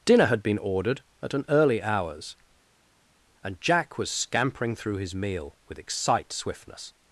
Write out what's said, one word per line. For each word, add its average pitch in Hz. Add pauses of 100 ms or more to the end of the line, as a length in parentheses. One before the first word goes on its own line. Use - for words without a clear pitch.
Dinner 214
had 113
been 104
ordered 98 (200)
at 127
an 139
early 143
hours, 90 (1080)
and 98
Jack 170
was 98
scampering 120
through 104
his 95
meal 95 (120)
with -
excite -
swiftness. - (200)